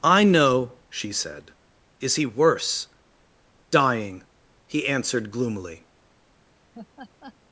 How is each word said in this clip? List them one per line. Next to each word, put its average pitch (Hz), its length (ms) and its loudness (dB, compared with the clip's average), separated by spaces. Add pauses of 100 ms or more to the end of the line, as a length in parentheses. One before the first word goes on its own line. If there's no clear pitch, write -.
'I 180 220 6
know,' 131 460 4 (180)
she - 220 -10
said. 73 400 -10 (480)
'Is 131 160 -2
he 151 100 0
worse?' 131 640 0 (800)
'Dying,' 113 540 0 (440)
he 151 200 -4
answered 120 460 -4
gloomily. 101 560 -6 (1600)